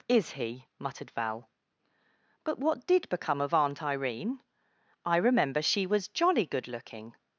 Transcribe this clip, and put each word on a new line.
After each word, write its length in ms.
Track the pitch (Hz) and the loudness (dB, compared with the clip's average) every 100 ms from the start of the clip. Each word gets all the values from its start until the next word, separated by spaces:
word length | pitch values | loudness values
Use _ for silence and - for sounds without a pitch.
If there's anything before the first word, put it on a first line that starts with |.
| - | 4
"Is 220 | 247 170 | 2 2
he?" 340 | - 117 127 - _ | -6 -6 -6 -14 _
muttered 320 | 139 - 131 | -8 -8 -8
Val. 400 | - 113 110 - _ _ _ _ _ _ _ _ _ - | -4 -4 -4 -10 _ _ _ _ _ _ _ _ _ -6
"But 120 | - | -2
what 280 | 294 254 - | 0 -2 2
did 240 | 359 - | 2 2
become 320 | 180 - 143 | -4 -2 -2
of 120 | 143 | 2
Aunt 300 | 160 143 143 | 2 2 -2
Irene? 580 | 151 139 135 113 190 269 _ _ _ _ _ _ | -4 -2 -4 -4 -6 -6 _ _ _ _ _ _
I 140 | 175 170 | 0 2
remember 440 | 214 247 139 139 | 4 4 2 0
she 240 | 156 208 185 | -2 -2 0
was 220 | 208 - | 0 0
jolly 380 | - 339 311 165 | 0 2 2 0
good 240 | 135 120 | -2 -4
looking." 480 | 120 - 113 113 - _ | -10 -8 -12 -12 -16 _